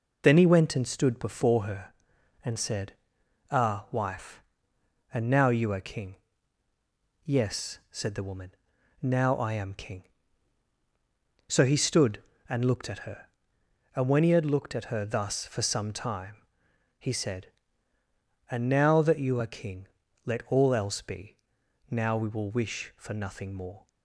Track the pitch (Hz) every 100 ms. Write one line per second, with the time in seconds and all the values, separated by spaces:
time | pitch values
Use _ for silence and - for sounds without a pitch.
0 | _ _ 143 156 180 170 156 135 117 -
1 | 139 117 110 - 123 117 101 95 95 _
2 | _ _ _ _ - 113 - 104 98 _
3 | _ _ _ _ _ 139 117 101 - 120
4 | 101 92 - - _ _ _ _ _ _
5 | _ 123 117 139 131 120 110 98 - -
6 | 95 92 _ _ _ _ _ _ _ _
7 | _ _ - 139 104 - - - _ -
8 | 113 104 98 95 95 _ _ _ _ _
9 | 131 127 131 131 113 110 95 101 - 92
10 | _ _ _ _ _ _ _ _ _ _
11 | _ _ _ _ _ - 131 143 - 175
12 | 127 104 _ _ - 123 127 123 - 101
13 | - 98 - _ _ _ _ _ _ -
14 | 131 143 165 170 151 143 - 120 - 113
15 | 104 113 101 - - - 110 110 104 104
16 | 127 98 95 104 _ _ _ _ _ _
17 | 131 120 - 92 - _ _ _ _ _
18 | _ _ _ _ _ 123 123 139 147 156
19 | 156 147 135 123 117 - 104 92 95 _
20 | _ _ - 117 - 131 135 120 101 -
21 | - 92 101 _ _ _ _ _ _ 117
22 | 113 113 110 107 104 120 107 - - _
23 | - 107 98 - 98 95 92 92 _ _